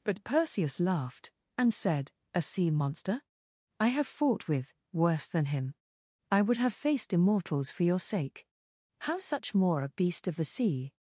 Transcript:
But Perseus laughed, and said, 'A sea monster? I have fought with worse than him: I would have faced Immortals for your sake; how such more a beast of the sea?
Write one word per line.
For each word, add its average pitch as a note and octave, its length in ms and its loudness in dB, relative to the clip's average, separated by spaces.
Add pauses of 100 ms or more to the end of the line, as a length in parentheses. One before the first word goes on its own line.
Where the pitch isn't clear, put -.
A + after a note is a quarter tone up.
But G3+ 200 -2
Perseus A#3+ 560 0
laughed, F3 520 -2 (260)
and A#3+ 160 4
said, D3+ 400 0 (220)
'A F3 80 2
sea E3+ 280 0
monster? D3+ 520 -2 (580)
I A3 80 2
have C#4 200 0
fought - 400 0
with C3+ 260 -2 (180)
worse E3 360 2
than D#3 180 0
him: C#3 280 -4 (580)
I G3+ 100 4
would A#3 160 2
have A#3+ 160 0
faced - 380 -2
Immortals F3 600 2
for - 120 -2
your F3 160 2
sake; - 480 -4 (520)
how F4 200 -4
such - 340 -4
more F3+ 280 2
a C#3 80 -4
beast - 380 -2
of D#3+ 80 -4
the E3 80 -2
sea? C#3 500 -2 (200)